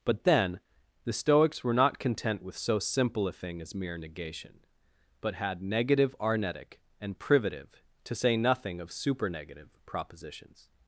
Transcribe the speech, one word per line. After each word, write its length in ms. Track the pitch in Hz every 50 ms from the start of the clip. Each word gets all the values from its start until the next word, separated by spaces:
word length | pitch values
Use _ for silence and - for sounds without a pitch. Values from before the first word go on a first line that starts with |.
| _
But 180 | - 117 - _
then, 360 | 185 160 123 98 90 90 - _ _ _ _ _ _ _ _ _
the 80 | 117 110
Stoics 500 | - - 156 147 151 156 156 - - -
were 100 | 123 117
not 260 | 123 131 143 - -
content 440 | - 131 113 - - 113 107 - 90
with 140 | 92 -
so 220 | - - - 110 104
simple 480 | - - - 135 127 117 117 110 101
a 40 | 92
thing 300 | 87 - - 90 85 85
as 140 | 82 - -
mere 220 | 98 92 87 85
negation, 600 | 85 80 80 80 90 85 80 - - - - - - _ _ _ _ _ _ _ _ _ _ _ _
but 160 | - - 101
had 260 | - 101 98 92 87
negative 540 | 95 98 107 113 123 123 143 135 139 131 - -
arnetic 600 | 104 110 113 110 104 90 78 69 67 _ - _ _ _ _ _
and 180 | 107 101 95
privative, 640 | _ - - 147 135 107 95 76 69 71 - _ - _ _ _ _ _
to 120 | -
say 240 | 117 - - 123 117
nothing 440 | 113 113 127 127 - - 98 87 87
of 100 | 85 82
supernegative 800 | - - - 143 135 - 110 95 85 78 73 73 69 73 78 - _ _ _
propositions. 840 | - - 90 80 _ 82 82 80 76 - - - - - - - _ _ _ _